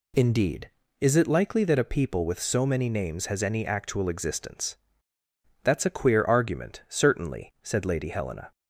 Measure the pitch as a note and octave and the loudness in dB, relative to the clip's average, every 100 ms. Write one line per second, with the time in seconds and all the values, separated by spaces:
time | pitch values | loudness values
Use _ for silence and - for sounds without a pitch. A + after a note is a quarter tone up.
0 | _ - B2 A2+ F#2 C2 - _ _ _ | _ 2 4 4 0 -2 -12 _ _ _
1 | C#3 D3+ D3+ D#3+ G3 A3+ G3 C3+ A#2 C#3+ | 2 4 4 2 2 0 2 2 2 0
2 | C3 F#2 E2+ F2+ - B2 C3+ C3 B2 A2 | 0 0 -2 -4 -2 0 0 0 0 -2
3 | F2+ D#2+ - G2+ G2+ A2 G#2+ G2+ - G2+ | -4 -6 -6 -2 -2 -2 -2 -4 -4 -4
4 | F#2 F2 D#2 - - - - - _ _ | -2 -2 -4 -6 -10 -8 -8 -10 _ _
5 | _ _ _ _ _ _ - C#3+ F#3+ - | _ _ _ _ _ _ -2 0 -2 0
6 | C3 A2 - A#2+ A#2 C#2+ A#1 - _ - | 4 4 4 2 2 -6 -8 -16 _ 2
7 | D3 - E2 A#1+ - _ - G#2+ F#2 E2 | 2 2 -4 -8 -12 _ -4 -2 0 -2
8 | D#2 - C2 G1+ G1+ _ | -4 -6 -8 -10 -16 _